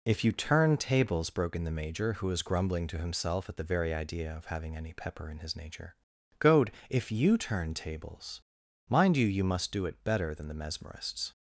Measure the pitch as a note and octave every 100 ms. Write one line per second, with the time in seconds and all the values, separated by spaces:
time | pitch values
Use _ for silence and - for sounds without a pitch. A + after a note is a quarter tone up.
0 | - A2 E3 - - D3+ D#3+ D3 - C3
1 | B2 E2 E2 - F2 - E2 D#2+ D#2 E2
2 | A2 G#2 F#2+ F2+ - F2+ F#2 F2 E2 D#2+
3 | E2+ E2 E2 F2+ - - E2 F2 E2 D#2
4 | D#2 F2 D#2+ D#2 - D#2+ D#2+ D#2+ D#2+ -
5 | E2 - D#2+ D#2 D#2+ D#2+ D#2+ - E2+ _
6 | _ _ _ _ D3+ D#3+ A#2 - - B2+
7 | - G#2+ D#3+ A3+ - G#2 D#2+ D#2+ D#2+ D#2
8 | - - - - _ _ _ _ _ C3
9 | F#3+ D3 A2 G2 F#2+ F2+ - G#2 F2 -
10 | - A2 E2 D#2 D2+ D2+ D#2 - - -
11 | - - - _ _